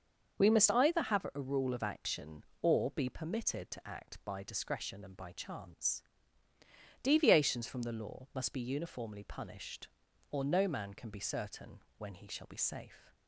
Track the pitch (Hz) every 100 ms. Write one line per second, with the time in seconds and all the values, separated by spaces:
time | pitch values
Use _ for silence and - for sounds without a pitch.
0 | _ _ _ _ 202 214 - 233 294 330
1 | 254 202 - - 131 139 131 123 107 -
2 | - - 151 - - _ 175 131 123 -
3 | 127 - 160 214 - 104 90 - - 92
4 | - - - 98 101 101 - 139 - 101
5 | 95 92 92 - - 160 92 - - -
6 | _ _ _ _ _ _ - - - -
7 | 254 302 269 165 143 123 117 127 120 113
8 | 104 - 131 135 - 131 120 139 165 -
9 | 113 104 104 - 101 98 - - - _
10 | _ _ _ 143 139 175 196 127 101 98
11 | 113 101 - 135 107 - - - _ _
12 | 104 95 104 - - - 185 139 - -
13 | - _